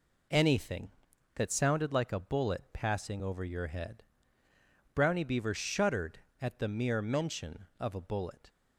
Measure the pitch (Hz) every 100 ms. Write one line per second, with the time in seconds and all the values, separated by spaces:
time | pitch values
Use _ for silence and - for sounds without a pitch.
0 | _ _ _ 147 156 127 - 90 95 -
1 | _ _ _ - 113 - 139 151 151 135
2 | 120 98 92 139 123 90 - - 113 104
3 | - 101 95 92 90 87 85 87 85 110
4 | - _ _ _ _ _ _ _ _ -
5 | 147 180 139 127 110 101 - - 202 117
6 | 80 - - _ 123 - 107 107 123 113
7 | 104 139 160 - 80 87 101 _ 123 92
8 | 87 104 87 - - _ _